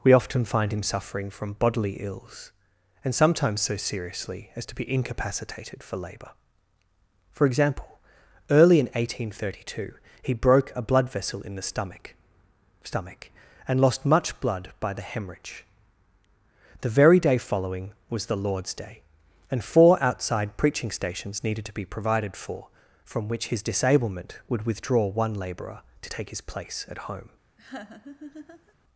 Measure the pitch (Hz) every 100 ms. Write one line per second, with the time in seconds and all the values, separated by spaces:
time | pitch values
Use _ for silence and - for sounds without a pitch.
0 | 135 127 - 127 113 113 104 107 104 101
1 | - 104 98 - 104 101 117 117 101 -
2 | 101 101 - - - _ _ _ _ _
3 | 135 123 156 165 123 101 - 101 - 98
4 | 90 - - 95 104 - - - 120 131
5 | 123 - 101 - - - - - - 98
6 | 85 - - _ _ _ _ _ _ _
7 | _ _ _ - 143 127 147 - - -
8 | _ _ _ _ - 143 175 170 123 117
9 | 120 - 113 - 104 - - - 98 -
10 | _ - - 120 127 135 - - 113 131
11 | 127 101 - 101 - 98 - - 95 -
12 | - - _ _ _ _ _ _ - 107
13 | 90 - - - - _ - 131 131 -
14 | 139 160 - - 123 92 92 - 104 98
15 | 95 113 95 85 - - _ _ _ _
16 | _ _ _ _ _ _ _ - 123 113
17 | 147 180 160 127 - 101 92 92 95 -
18 | _ 117 - 101 101 95 95 - 101 -
19 | _ _ _ _ _ 131 - 165 170 180
20 | 131 - - 110 104 - 147 - 113 -
21 | 92 90 98 98 110 107 107 104 95 -
22 | 107 110 104 - - 92 - _ _ _
23 | _ 117 107 117 - 117 - - 127 143
24 | 117 92 - - _ 117 113 107 - 123
25 | 101 104 113 104 92 90 98 104 _ _
26 | - - 107 - - 101 87 - - -
27 | - 98 - _ _ _ - 254 202 220
28 | 277 285 302 311 302 330 _ _ _